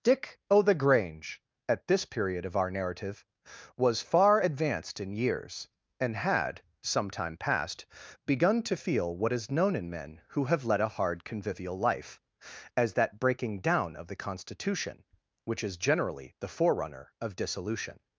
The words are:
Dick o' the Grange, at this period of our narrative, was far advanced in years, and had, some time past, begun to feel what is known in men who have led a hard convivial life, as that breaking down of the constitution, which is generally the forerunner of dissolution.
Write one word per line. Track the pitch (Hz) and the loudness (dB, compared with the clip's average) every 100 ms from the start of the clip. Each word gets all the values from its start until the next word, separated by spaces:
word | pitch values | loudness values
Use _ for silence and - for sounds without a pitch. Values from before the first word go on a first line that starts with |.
Dick | 226 262 - - _ | 4 2 0 -18 _
o' | 208 | 6
the | 202 | 6
Grange, | 170 139 127 90 78 - - _ _ - | 4 6 6 4 -8 -14 -16 _ _ -2
at | 110 | -2
this | - 190 | 2 0
period | - 123 95 90 | 2 -2 0 0
of | 90 | -2
our | 95 92 | 0 0
narrative, | 95 92 87 98 - _ _ - - - - | 0 -4 -4 -8 -10 _ _ -20 -20 -18 2
was | 123 113 | 2 2
far | - 170 202 214 | 2 6 8 6
advanced | 180 139 151 87 - - | 4 0 -2 -2 -6 -8
in | 98 | -6
years, | 104 123 80 - - - _ _ _ | 0 0 0 -4 -14 -16 _ _ _
and | 127 | -4
had, | 107 160 143 67 - _ _ | -2 0 0 0 -6 _ _
some | - - 101 | -4 -2 -2
time | - 85 82 | -4 -6 -4
past, | - 104 80 - - - - - | -2 -2 -2 -10 -18 -20 -20 -10
begun | - 131 170 233 | -2 2 4 2
to | 226 | 0
feel | 185 - 123 87 87 | -4 0 0 0 -2
what | 110 | 0
is | 120 110 | -2 -2
known | 139 196 | 0 0
in | 147 87 | 0 -6
men | 85 73 78 _ | -8 -10 -16 _
who | 147 | -4
have | 131 160 | 0 0
led | 120 101 | 2 2
a | 110 - | 2 0
hard | 92 87 | -2 -2
convivial | - 107 104 92 90 92 | -6 -6 -6 -6 -6 0
life, | 117 73 - - _ _ - - - - | 0 0 -8 -20 _ _ -20 -18 -4 0
as | 120 | 2
that | 123 113 101 | 2 0 2
breaking | 127 127 120 101 | 0 0 -4 -2
down | 156 170 87 | 0 0 -2
of | 80 87 | -6 -10
the | 98 | -8
constitution, | - 95 - 98 196 202 - - _ _ _ _ | -8 -8 -10 -6 -4 -4 -6 -10 _ _ _ _
which | - 113 | -6 -4
is | 104 87 | -4 -2
generally | 139 165 110 69 67 _ | 0 2 0 -4 -12 _
the | - | -10
forerunner | - 170 113 76 67 69 _ | 0 2 2 -4 -8 -18 _
of | 113 92 | -8 -4
dissolution. | 95 - 92 110 - - _ | -4 -4 -4 -4 -6 -12 _